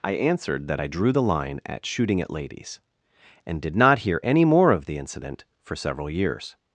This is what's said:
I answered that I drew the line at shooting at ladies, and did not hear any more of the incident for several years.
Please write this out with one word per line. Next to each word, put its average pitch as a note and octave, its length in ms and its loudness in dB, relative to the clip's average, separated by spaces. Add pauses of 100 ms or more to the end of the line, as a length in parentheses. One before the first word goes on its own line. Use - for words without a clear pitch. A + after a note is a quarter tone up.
I G2 100 -2
answered D#2+ 540 0
that D2 140 -2
I C#2+ 80 -4
drew F2+ 240 0
the C3 120 2
line C#2+ 440 0
at - 200 -10
shooting G2+ 360 0
at - 80 -6
ladies, - 500 -10 (640)
and D#2+ 160 -4
did D#2+ 140 -4
not B2+ 240 6
hear F#2 220 0
any D3+ 220 4
more D#3+ 280 6
of D2+ 140 2
the D2+ 120 -6
incident C2+ 460 -10 (180)
for - 140 -10
several D2 340 -6
years. E2 460 -4 (180)